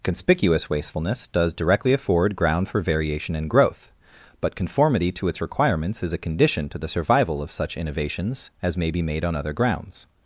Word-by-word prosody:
Conspicuous 95 - +3
wastefulness 80 - -2
does 85 -1 +1
directly 95 +11 +2
afford 105 -8 +2
ground 85 +2 +1
for 105 - -1
variation 80 -1 -2
and 80 0 -4
growth, - - +3 0.5
but - - -2
conformity 110 - +2
to 90 - -4
its - - -3
requirements 85 +9 0
is 90 - -3
a 85 - -2
condition 80 - +1
to - - -9
the - - -6
survival 75 -3 +2
of 75 - -7
such - - -1
innovations 85 - -4
as 90 -1 -1
may 85 -3 -1
be 85 +1 -2
made 80 0 -3
on 85 -1 -1
other 75 0 -4
grounds. - - -2
85 Hz, 180 wpm, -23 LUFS, 80-95 Hz, 0.5 s, Conspicuous